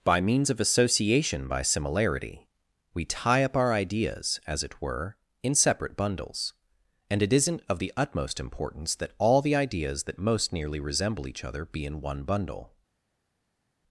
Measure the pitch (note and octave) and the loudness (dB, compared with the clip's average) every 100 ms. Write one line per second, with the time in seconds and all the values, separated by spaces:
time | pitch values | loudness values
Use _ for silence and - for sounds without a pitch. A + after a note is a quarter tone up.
0 | - F2 F#2+ C3 C#3 A2+ G#2 - B2 - | 4 4 4 2 2 2 2 4 4 4
1 | G#2+ B2+ D#3+ C#2+ C2 C2 C2 - C#2+ E2 | 4 2 2 -4 -2 -2 0 0 0 2
2 | A2 C2+ A1 - _ _ _ _ _ F2 | 2 0 -6 -14 _ _ _ _ _ -6
3 | D#2 - A#2 B2+ C3+ C#3 B2 G#2+ F#2 G#2 | -4 -2 4 4 4 2 2 2 0 0
4 | G2 - - - - D2+ D2 - C#2+ B1 | 0 -2 -6 -6 -4 -4 -6 -6 -6 -4
5 | F2+ - _ _ B2 C#3+ - - - - | -6 -10 _ _ 0 4 4 2 -4 -2
6 | G2+ F#2 - - - _ _ _ _ _ | -2 -2 -6 -6 -8 _ _ _ _ _
7 | _ G#2 G2+ C3+ D3+ E3+ - F2+ F#2 - | _ 0 4 4 2 -2 -4 -4 -2 -2
8 | C#3+ - C2+ - C#2 - C2+ - D2+ - | -2 -2 -4 -4 -8 -6 -6 -6 -6 -4
9 | - _ G#2+ C3+ D3 C#3+ C#3 F2+ C#2+ C#2+ | -6 _ 4 4 4 0 0 -2 -2 -4
10 | - - G2+ A2 - F2 D2+ D2+ C#2+ D2 | -6 -4 0 0 0 -2 -4 -4 -4 -2
11 | G2+ G2 C2+ - C2 C#2+ E2 D#2 C#2+ D2+ | -2 -2 -8 -8 -8 -8 -8 -6 -6 -6
12 | C#2 C#2+ C#2+ G2+ D#2+ G1+ A#1 _ _ _ | -6 -6 -2 -2 -2 -8 -14 _ _ _
13 | _ _ _ _ _ _ _ _ _ | _ _ _ _ _ _ _ _ _